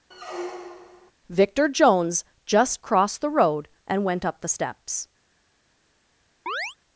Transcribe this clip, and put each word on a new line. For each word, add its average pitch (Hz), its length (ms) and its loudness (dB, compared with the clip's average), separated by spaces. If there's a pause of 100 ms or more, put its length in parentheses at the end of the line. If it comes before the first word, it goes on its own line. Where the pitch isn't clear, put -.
(1300)
Victor 196 380 2
Jones 185 560 2 (220)
just - 380 0
crossed 202 380 0
the 302 100 -2
road 160 360 2 (200)
and 196 180 -2
went 180 200 -2
up 165 160 -6
the 170 80 -8
steps. - 600 -8 (1900)